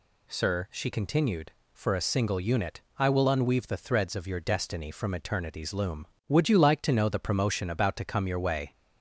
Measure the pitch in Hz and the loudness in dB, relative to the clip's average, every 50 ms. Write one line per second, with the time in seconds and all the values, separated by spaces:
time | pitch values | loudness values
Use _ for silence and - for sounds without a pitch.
0 | _ _ _ _ _ _ - - - 98 90 87 90 _ - - - 131 - 113 | _ _ _ _ _ _ -4 0 0 0 0 0 -4 _ -10 -8 -8 -4 -4 -4
1 | 101 - - 151 156 127 92 80 80 - _ _ _ _ _ - - 117 98 90 | -4 -2 0 0 0 0 -2 -4 -6 -12 _ _ _ _ _ -4 -2 0 0 0
2 | - - - 135 117 101 98 92 90 107 131 120 90 80 _ - _ _ _ - | -2 0 0 0 0 2 0 -2 0 0 0 0 0 -4 _ -12 _ _ _ 0
3 | 135 139 139 135 135 131 135 135 123 123 127 127 - - 110 - - - 127 110 | 0 2 4 4 4 4 4 2 2 2 2 0 0 -2 -6 -6 -2 0 0 0
4 | 98 90 - 101 87 95 92 90 82 - 104 90 - - - 85 78 76 - - | 0 0 -4 -8 -6 -4 -6 -4 0 -2 -2 -2 -2 -6 -6 -8 -8 -8 -8 -6
5 | - 101 95 82 - - 110 95 85 80 - 80 78 - 101 98 101 90 80 76 | -4 -4 -4 -4 -4 -4 -4 -4 -4 -4 -8 -8 -8 -6 -4 -2 -2 -2 -4 -6
6 | 78 _ _ _ _ - 139 165 160 - 220 190 151 143 156 - - - 131 110 | -10 _ _ _ _ 2 2 2 4 6 6 6 6 6 4 2 0 0 2 4
7 | 107 107 95 101 - - 101 98 98 104 - - 98 87 82 82 - 98 - - | 2 2 0 -2 -2 0 0 2 2 0 0 -2 -4 -6 -2 0 0 0 0 -4
8 | 101 - - 107 98 92 90 90 90 90 80 76 73 - _ _ _ _ _ _ | -10 -4 -2 -2 -2 -2 -2 -2 -2 -2 -2 -2 -6 -10 _ _ _ _ _ _